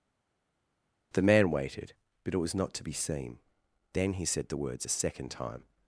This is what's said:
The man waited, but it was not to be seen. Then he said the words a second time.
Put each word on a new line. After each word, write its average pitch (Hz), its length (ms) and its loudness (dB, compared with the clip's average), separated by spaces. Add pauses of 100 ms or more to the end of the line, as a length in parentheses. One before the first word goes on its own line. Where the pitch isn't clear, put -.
(1120)
The 92 80 4
man 101 280 8
waited, 69 420 -4 (320)
but - 100 -2
it 95 40 2
was 85 160 -2
not 95 200 0
to - 100 -10
be 78 80 -6
seen. 62 460 -4 (540)
Then 95 220 2
he 92 100 -4
said 76 240 -2
the 76 80 -2
words 67 320 -4
a - 40 -8
second 67 420 -4
time. 60 340 -8 (220)